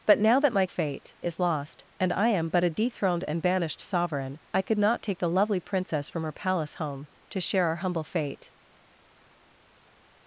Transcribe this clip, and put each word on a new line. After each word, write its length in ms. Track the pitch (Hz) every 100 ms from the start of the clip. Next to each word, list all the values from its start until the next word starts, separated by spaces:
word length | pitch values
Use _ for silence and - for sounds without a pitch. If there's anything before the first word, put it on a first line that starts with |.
but 140 | - 196
now 200 | 208 262
that 140 | 269
my 120 | 196 190
fate 480 | - 151 139 - -
is 160 | 175 -
lost 440 | 180 151 147 - - _
and 120 | 185
I 160 | - 226
am 200 | 196 165
but 140 | 175
a 60 | 175
dethroned 540 | 160 240 - 190 175 -
and 140 | 160
banished 400 | 175 185 160 -
sovereign, 580 | - 175 170 143 135 143 _
I 80 | 190
could 160 | - 214
not 240 | 208 -
take 180 | - 185
the 100 | 170
lovely 300 | 180 214 190
princess 500 | - 190 185 151 139
from 140 | 170
her 80 | 160
palace 440 | - 190 185 147 -
home 320 | 151 139 143 - -
to 100 | 196
share 280 | - 190 170
our 80 | 165
humble 280 | 185 165
fate." 480 | 156 170 147 - - _ _ - _ _ _ _ - _ _ _ _ _ - _ _ _